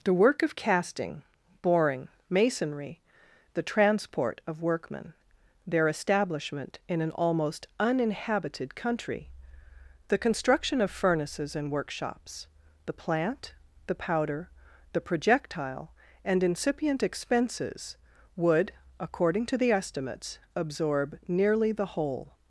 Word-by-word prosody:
The 190 - +4
work 250 +10 +7
of 320 -2 +1
casting, 180 -6 0 0.4
boring, 160 -8 +3 0.2
masonry, 170 - +1 0.5
the - - -1
transport 210 -1 +2
of 165 0 -7
workmen, 165 +2 -3 0.5
their 165 -3 +4
establishment 155 -5 -1
in 170 -3 0
an 160 0 -1
almost 165 -2 0
uninhabited 210 - 0
country, 235 - -4 0.8
the 205 - +3
construction 250 +5 +3
of 200 - +3
furnaces 155 -5 0
and 145 -2 -4
workshops, 140 - -6 0.4
the - - -4
plant, 165 - -3 0.3
the - - -1
powder, 155 -1 -2 0.4
the 170 - +1
projectile, 160 - 0 0.3
and 185 -1 +3
incipient 275 - +1
expenses, 240 +4 -1 0.4
would, 170 +1 +4 0.3
according 180 +7 0
to 260 +2 0
the 250 -1 +4
estimates, 145 - -3 0.2
absorb 150 -3 -1
nearly 210 +4 +3
the 205 -4 -3
whole. 140 - -4
175 Hz, 110 wpm, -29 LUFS, 155-215 Hz, 0.8 s, work